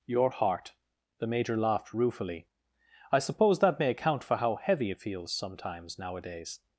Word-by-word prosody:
"Your 125 +1 +3
heart." - - -1 0.4
The 115 - -4
Major 120 -1 0
laughed 110 -1 +1
ruefully. 95 -8 -2 0.6
"I 135 - +7
suppose 195 +6 +4
that 180 -6 +5
may 140 -5 +3
account 145 +2 0
for - - +1
how 115 -1 +1
heavy 120 - +1
it 95 - -6
feels, 95 -5 -7
sometimes, 85 -3 -6
nowadays. 90 -3 -9
115 Hz, 160 wpm, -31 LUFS, 90-130 Hz, 0.6 s, I